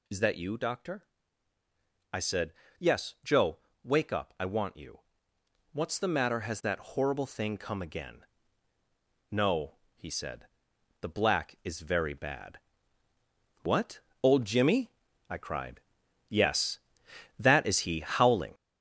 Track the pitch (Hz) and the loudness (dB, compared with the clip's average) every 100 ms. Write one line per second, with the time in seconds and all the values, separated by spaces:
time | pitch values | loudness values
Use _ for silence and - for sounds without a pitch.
0 | _ 98 110 85 90 117 117 120 - 196 | _ 0 0 0 -6 -4 -4 -6 -10 -12
1 | _ _ _ _ _ _ _ _ _ _ | _ _ _ _ _ _ _ _ _ _
2 | _ 95 - 92 78 - - _ 175 123 | _ -6 -2 -2 -2 -6 -20 _ 2 2
3 | - - - 143 90 - _ _ - 147 | -2 -14 2 4 4 -2 _ _ 0 0
4 | 156 85 71 - 95 107 98 - 67 - | 2 -6 -6 -6 -2 -2 -4 -8 -18 -20
5 | _ _ _ _ _ _ _ 143 160 - | _ _ _ _ _ _ _ -6 -4 -2
6 | 196 151 123 117 107 110 110 95 - - | 0 0 0 -2 -4 -4 -4 -4 -6 0
7 | 135 139 135 - 107 104 - 104 85 80 | 0 0 -4 -4 -4 -4 -6 -6 -6 -10
8 | 65 57 _ _ _ _ _ _ _ _ | -12 -16 _ _ _ _ _ _ _ _
9 | _ _ _ 104 101 82 71 _ _ _ | _ _ _ 0 2 2 -2 _ _ _
10 | 80 - 69 62 - _ _ _ _ _ | -10 -8 -8 -12 -18 _ _ _ _ _
11 | 87 104 110 92 73 - 92 80 78 87 | -10 0 2 2 -2 -12 -10 -10 0 0
12 | 78 73 73 65 50 - _ _ _ _ | 0 -4 -10 -10 -14 -20 _ _ _ _
13 | _ _ _ _ _ _ - 135 - - | _ _ _ _ _ _ 0 0 0 -12
14 | _ _ 131 139 101 120 135 240 233 _ | _ _ 4 4 4 4 4 2 -2 _
15 | _ _ _ 87 - 73 64 - _ _ | _ _ _ -10 -6 -6 -6 -16 _ _
16 | _ _ _ 104 85 - - - _ _ | _ _ _ 2 2 2 -4 -6 _ _
17 | - - - - 120 147 - 95 - 80 | -20 -20 -20 2 6 6 4 -2 0 -4
18 | 76 - 123 110 62 - _ _ | -4 4 4 4 -2 -12 _ _